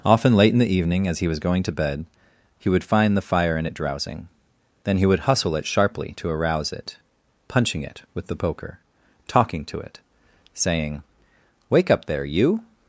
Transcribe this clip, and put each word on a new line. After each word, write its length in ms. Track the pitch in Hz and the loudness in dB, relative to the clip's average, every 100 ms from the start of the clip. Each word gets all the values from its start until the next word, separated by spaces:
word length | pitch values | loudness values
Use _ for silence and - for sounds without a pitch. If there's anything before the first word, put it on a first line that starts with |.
Often 320 | 104 113 135 | 4 4 6
late 160 | 107 107 | 6 6
in 60 | 120 | 4
the 80 | 120 | 2
evening 340 | 92 85 90 95 | 2 2 0 -2
as 120 | 80 | -2
he 80 | 87 | -2
was 120 | 78 | -2
going 240 | 90 90 | 0 0
to 80 | 90 | -2
bed 340 | 78 76 71 82 _ _ _ _ _ | -4 -4 -4 -10 _ _ _ _ _
he 120 | 101 | 0
would 140 | 92 | 0
find 320 | - 110 107 | 2 2 4
the 60 | 98 | 0
fire 360 | - 90 85 80 | 0 0 2 0
in 80 | |
it 100 | 80 | -4
drowsing; 540 | - 76 69 - - 85 _ _ _ _ _ | -6 -6 -6 -10 -12 -16 _ _ _ _ _
then 140 | - 98 | -2 2
he 80 | 95 | 2
would 140 | 95 | 2
hustle 360 | - 135 90 78 | 2 0 0 -4
it 100 | - | -2
sharply 480 | - 101 - - - | 0 0 -2 -10 -8
to 120 | 87 | -6
arouse 420 | 78 82 80 76 | -2 -2 -2 -4
it, 260 | - - - _ _ _ _ _ | -10 -14 -20 _ _ _ _ _
punching 360 | 127 117 78 | -2 0 -4
it 180 | 67 - _ | -8 -14 _
with 140 | 92 - | -12 -8
the 80 | 82 | -4
poker, 440 | 87 76 - - _ _ _ _ - | -4 -6 -12 -16 _ _ _ _ 0
talking 360 | 123 113 - 107 | 0 2 -4 -10
to 140 | - | -12
it, 200 | - - _ _ _ _ _ | -12 -20 _ _ _ _ _
saying: 480 | - 92 82 76 73 - _ _ _ _ _ _ | -6 -2 0 -2 -8 -14 _ _ _ _ _ _
"Wake 200 | 147 185 | 0 4
up 160 | 110 - | 0 0
there, 180 | 73 71 | -6 -2
you!" 380 | 78 135 226 - _ | 0 2 0 -8 _